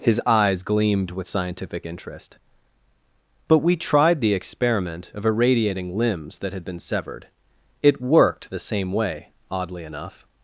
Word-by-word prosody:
His 115 -1 +3
eyes 100 -4 +3
gleamed 105 -2 +1
with 95 0 -7
scientific 90 -2 -5
interest. 85 +1 -11 1.1
"But 160 - +7
we 175 +3 +2
tried 160 0 +4
the 110 -5 +2
experiment 95 -3 -2
of 105 +1 -8
irradiating 110 -5 +1
limbs 100 -10 -2
that 95 -1 -5
had 95 -3 -8
been 90 -1 -8
severed. - - -5 0.5
It 145 -3 +5
worked 140 +6 +4
the - - -6
same 95 -3 -3
way, 95 -8 -3 0.2
oddly 90 -2 -6
enough. 75 -1 -12
100 Hz, 145 wpm, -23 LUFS, 90-115 Hz, 1.1 s, But